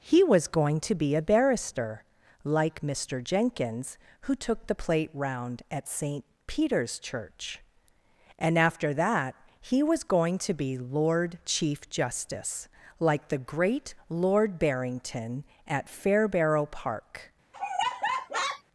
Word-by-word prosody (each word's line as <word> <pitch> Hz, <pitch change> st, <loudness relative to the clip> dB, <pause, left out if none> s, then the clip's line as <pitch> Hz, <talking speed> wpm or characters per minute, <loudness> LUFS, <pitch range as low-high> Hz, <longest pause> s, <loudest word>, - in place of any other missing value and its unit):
He 335 Hz, +5 st, +7 dB
was 185 Hz, -, +6 dB
going 155 Hz, -1 st, +2 dB
to 220 Hz, -, 0 dB
be 150 Hz, -3 st, +1 dB
a 155 Hz, -, +3 dB
barrister 160 Hz, -, +2 dB, 0.4 s
like 155 Hz, +2 st, +1 dB
Mister 140 Hz, -2 st, -3 dB
Jenkins, 130 Hz, -, -1 dB, 0.2 s
who 275 Hz, -, 0 dB
took 225 Hz, -3 st, -3 dB
the 215 Hz, -, 0 dB
plate 160 Hz, -6 st, 0 dB
round 125 Hz, -4 st, -5 dB
at 140 Hz, -3 st, -6 dB
Saint 145 Hz, -3 st, -3 dB, 0.2 s
Peter's 310 Hz, +1 st, 0 dB
Church, -, -, -8 dB, 0.8 s
and 165 Hz, +1 st, +3 dB
after 165 Hz, -2 st, +4 dB
that 165 Hz, -, +1 dB, 0.3 s
he 255 Hz, +2 st, +1 dB
was 320 Hz, +1 st, +3 dB
going 175 Hz, -1 st, +3 dB
to 200 Hz, +3 st, -1 dB
be 135 Hz, -6 st, -3 dB
Lord 160 Hz, +7 st, 0 dB
Chief 145 Hz, -3 st, 0 dB
Justice, -, -, -3 dB, 0.3 s
like 155 Hz, -4 st, +2 dB
the 150 Hz, -, -1 dB
great 180 Hz, -, -1 dB
Lord 190 Hz, +3 st, +2 dB
Barrington 125 Hz, -2 st, -2 dB, 0.2 s
at 140 Hz, -4 st, -2 dB
Fairbarrow 180 Hz, -8 st, +3 dB
Park. -, -, -8 dB
160 Hz, 120 wpm, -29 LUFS, 140-195 Hz, 0.8 s, He